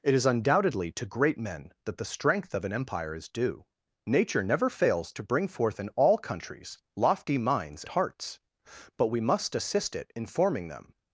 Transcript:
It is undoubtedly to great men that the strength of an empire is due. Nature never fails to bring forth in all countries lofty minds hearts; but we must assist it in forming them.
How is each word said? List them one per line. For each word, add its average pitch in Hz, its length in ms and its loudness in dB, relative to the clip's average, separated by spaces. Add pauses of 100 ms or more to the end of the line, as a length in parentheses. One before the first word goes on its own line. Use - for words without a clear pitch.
It 135 120 6
is 123 100 4
undoubtedly 123 680 4
to - 120 -6
great 127 320 0
men 87 380 -8 (100)
that 104 140 -8
the 110 100 -6
strength 175 460 0
of 95 100 -2
an 98 80 -4
empire 92 400 -4
is 80 160 -10
due. 117 380 -4 (400)
Nature 131 340 2
never 139 260 0
fails 101 440 0
to - 120 -10
bring 147 240 0
forth 113 320 -2
in 101 100 -6
all 170 280 4
countries - 640 -10 (160)
lofty 139 420 2
minds 110 520 -2
hearts; - 520 -4 (560)
but 117 120 4
we 117 120 0
must 135 340 0
assist - 400 -2
it - 200 -8
in 117 100 -6
forming 113 440 0
them. 57 260 -16 (180)